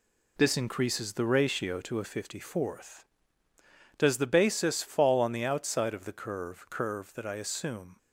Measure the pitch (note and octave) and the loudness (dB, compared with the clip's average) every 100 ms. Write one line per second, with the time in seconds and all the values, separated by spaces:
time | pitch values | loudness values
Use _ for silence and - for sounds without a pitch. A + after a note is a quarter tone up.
0 | _ _ _ - C#3+ D3 A#2+ - B2 - | _ _ _ 2 4 4 -2 0 0 0
1 | G#2+ G2+ A#2 C3 C#3 - F#2 F2+ - A#2 | -4 -2 2 4 4 0 -4 -4 -4 -6
2 | G2 A2+ - G2+ - F3+ A#2+ - - - | -4 -8 -8 -12 -6 -4 -4 -6 -16 -20
3 | _ _ _ _ _ _ _ - - - | _ _ _ _ _ _ _ -20 -20 2
4 | D3 B2 C3 E3 G#3 - E3 - - - | 2 4 4 6 6 2 -2 -2 -4 4
5 | C#3 B2+ A#2 A#2 B2 D3 - - A2+ G#2 | 6 6 2 0 -2 -2 -2 -2 -2 -2
6 | G#2+ - - G2 F2 F2 - - A2+ G#2 | -10 -10 -8 -6 -6 -10 -12 -4 -4 -4
7 | F#2+ - G#2+ G2+ G#2 - D#3 A2 F#2 F#2 | -8 -10 -8 -6 -6 -6 -6 -8 -12 -20
8 | _ | _